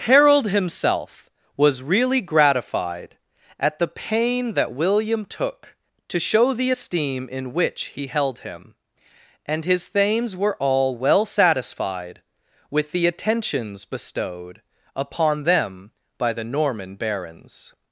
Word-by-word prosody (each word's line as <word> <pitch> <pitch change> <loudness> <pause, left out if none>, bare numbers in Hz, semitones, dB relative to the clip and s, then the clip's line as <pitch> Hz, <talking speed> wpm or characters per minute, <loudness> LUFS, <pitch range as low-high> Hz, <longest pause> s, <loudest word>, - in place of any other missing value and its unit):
Harold 285 0 +7
himself 195 -4 -1 0.3
was 140 -3 +3
really 250 - +2
gratified 135 - +1 0.4
at 150 0 0
the 170 - 0
pain 235 +3 -2
that - - 0
William 210 - 0
took - - -6 0.3
to 175 - 0
show 225 +10 +4
the 255 +2 0
esteem 150 - -1
in 130 -1 -7
which 175 +2 -1
he 140 - -8
held 140 -3 -2
him, - - -13 0.7
and 155 +1 -3
his 180 0 +2
thanes 210 +1 +1
were 205 +2 0
all 135 -1 +1
well 140 - +3
satisfied 95 - +1 0.5
with 150 +1 -1
the 175 -1 +2
attentions 165 - -2
bestowed 90 -1 -4 0.3
upon 150 +2 -1
them 100 - 0 0.3
by 120 -1 0
the 115 0 -7
Norman 115 -7 -3
barons. 100 -6 -7
155 Hz, 125 wpm, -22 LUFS, 125-210 Hz, 0.7 s, Harold